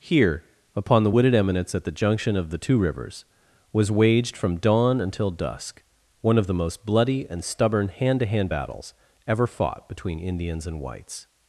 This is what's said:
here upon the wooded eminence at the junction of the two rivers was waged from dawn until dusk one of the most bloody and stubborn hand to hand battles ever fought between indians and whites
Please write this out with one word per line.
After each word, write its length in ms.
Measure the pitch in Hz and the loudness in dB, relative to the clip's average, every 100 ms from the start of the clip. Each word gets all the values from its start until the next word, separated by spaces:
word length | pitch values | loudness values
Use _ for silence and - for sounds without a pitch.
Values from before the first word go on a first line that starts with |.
here 400 | - 160 98 76 _ _ _ | 2 4 4 2 _ _ _
upon 280 | - - 117 | -8 2 4
the 80 | 104 | 6
wooded 260 | 117 127 | 4 4
eminence 400 | 117 95 90 90 | 4 2 0 -2
at 80 | 95 | -4
the 80 | 85 | -6
junction 460 | 80 104 110 - 101 | -2 0 0 0 -2
of 140 | 82 | -4
the 60 | |
two 220 | 82 - 127 | -6 0 2
rivers 480 | 87 65 58 - _ _ _ _ _ | 2 -2 -10 -14 _ _ _ _ _
was 180 | 110 104 | 0 2
waged 460 | 107 110 113 120 - | 4 4 4 0 -4
from 220 | 101 87 | -4 0
dawn 420 | 110 110 123 131 | 2 4 2 0
until 300 | 95 - 101 | -4 -4 -4
dusk 520 | 82 73 - - - _ _ _ _ | -4 -8 -8 -14 -18 _ _ _ _
one 160 | 113 113 | 2 2
of 80 | |
the 80 | 95 | 2
most 320 | 90 82 - | -2 -2 -4
bloody 420 | 107 107 123 135 139 | 0 2 2 -2 -6
and 160 | 87 | -10
stubborn 460 | - - 113 107 98 | -10 -2 0 2 -2
hand 300 | - 127 131 | -2 0 0
to 80 | 110 | 0
hand 240 | 107 92 | 0 -2
battles 440 | 78 64 - - _ _ _ | -4 -6 -12 -16 _ _ _
ever 220 | - 110 120 | -4 0 0
fought 400 | - 76 - - | 0 -2 -2 -14
between 320 | - 95 80 | -10 -8 -6
indians 480 | 90 90 85 80 82 | -6 -4 -4 -6 -6
and 140 | 80 | -8
whites 480 | 65 55 - - - _ | -10 -12 -16 -18 -18 _